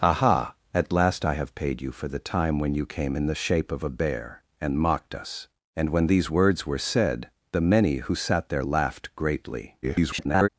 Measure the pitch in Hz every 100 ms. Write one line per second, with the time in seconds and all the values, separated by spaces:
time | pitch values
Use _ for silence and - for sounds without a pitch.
0 | 85 - 131 73 57 - _ 90 82 87
1 | 90 - 78 73 69 - 73 64 65 -
2 | 71 69 - 92 82 76 73 73 73 -
3 | 71 69 73 76 - 85 - 71 73 62
4 | 78 60 58 57 _ _ 76 69 82 76
5 | _ - - - - _ _ - 78 82
6 | 82 95 78 80 98 90 - 69 - 127
7 | 92 60 - _ _ 90 85 110 95 67
8 | - 90 - 87 - 71 69 76 69 -
9 | - - 78 73 - 60 - _ 64 78
10 | 78 - 69 85 101